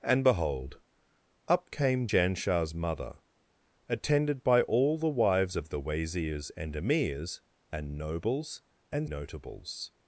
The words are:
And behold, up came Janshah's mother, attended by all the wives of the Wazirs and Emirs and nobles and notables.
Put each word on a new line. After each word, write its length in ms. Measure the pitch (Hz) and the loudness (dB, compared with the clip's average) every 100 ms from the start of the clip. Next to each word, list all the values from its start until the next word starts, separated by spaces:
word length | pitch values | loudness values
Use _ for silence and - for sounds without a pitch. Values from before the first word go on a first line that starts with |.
And 220 | 127 131 | 2 4
behold, 580 | 131 95 78 65 65 - _ _ _ _ _ _ - | 6 4 0 -2 -6 -14 _ _ _ _ _ _ 0
up 220 | 175 _ | 0 _
came 380 | - 139 127 | -2 0 2
Janshah's 680 | 120 95 90 95 101 87 80 | 2 4 4 2 0 2 0
mother, 460 | 82 82 73 64 - _ _ _ _ _ _ - | -2 -2 -2 -6 -10 _ _ _ _ _ _ -6
attended 540 | 117 - 147 151 139 | -4 0 2 2 0
by 180 | 131 123 | 4 4
all 360 | - 113 139 156 | 4 2 2 2
the 120 | 160 | 0
wives 480 | 131 107 95 92 90 | 2 4 4 2 -2
of 120 | 76 | -4
the 120 | 76 | -4
Wazirs 720 | 69 78 80 90 80 76 - | -2 -2 -2 -2 -2 -4 -6
and 200 | - 80 | -8 -6
Emirs 680 | 76 92 160 101 69 82 - _ _ _ | -4 0 0 0 -4 -8 -10 _ _ _
and 260 | 78 73 73 | -8 -6 -6
nobles 640 | 76 82 110 135 156 - _ _ _ | -4 -2 -2 -2 -6 -14 _ _ _
and 200 | 147 | -6
notables. 880 | 151 73 71 76 65 52 - - - _ | -4 -6 -8 -10 -12 -14 -14 -12 -14 _